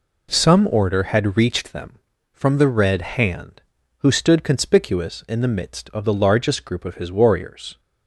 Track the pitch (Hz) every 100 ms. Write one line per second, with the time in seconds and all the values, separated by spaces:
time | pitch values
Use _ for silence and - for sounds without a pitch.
0 | _ _ _ - 160 185 208 110 95 95
1 | 95 107 101 98 120 - - 73 - _
2 | _ _ _ _ 139 139 143 113 98 95
3 | - - 107 87 - _ _ _ _ _
4 | 139 - - 165 - 135 - 196 - 90
5 | 82 - - 113 123 101 85 - - 107
6 | 104 101 98 113 131 - - 90 92 -
7 | 87 95 117 87 76 - - - _ _